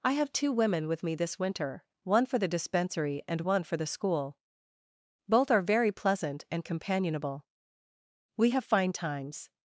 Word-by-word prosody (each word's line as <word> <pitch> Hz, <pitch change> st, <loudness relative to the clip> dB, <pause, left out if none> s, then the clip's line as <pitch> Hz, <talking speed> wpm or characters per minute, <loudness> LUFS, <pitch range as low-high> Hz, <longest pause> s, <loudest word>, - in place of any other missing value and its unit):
I 255 Hz, -, +3 dB
have 290 Hz, 0 st, 0 dB
two 285 Hz, -1 st, +2 dB
women 210 Hz, -10 st, +2 dB
with 165 Hz, +1 st, -3 dB
me 165 Hz, -2 st, -1 dB
this 170 Hz, +1 st, -3 dB
winter, 185 Hz, -8 st, -4 dB, 0.2 s
one 215 Hz, +6 st, +4 dB
for 255 Hz, -1 st, 0 dB
the 195 Hz, -, +1 dB
dispensary 170 Hz, -4 st, -1 dB
and 165 Hz, -1 st, -2 dB
one 190 Hz, +2 st, +1 dB
for 165 Hz, +1 st, -3 dB
the 160 Hz, -1 st, -3 dB
school. 150 Hz, -5 st, -2 dB, 0.9 s
Both 245 Hz, +5 st, +5 dB
are 215 Hz, -, +7 dB
very 210 Hz, +3 st, +3 dB
pleasant 185 Hz, -8 st, -1 dB
and 170 Hz, 0 st, -3 dB
companionable. 160 Hz, -5 st, -3 dB, 0.9 s
We 230 Hz, +2 st, +5 dB
have 265 Hz, 0 st, 0 dB
fine 190 Hz, -4 st, +3 dB
times 145 Hz, -4 st, -6 dB
180 Hz, 165 wpm, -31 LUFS, 160-210 Hz, 0.9 s, are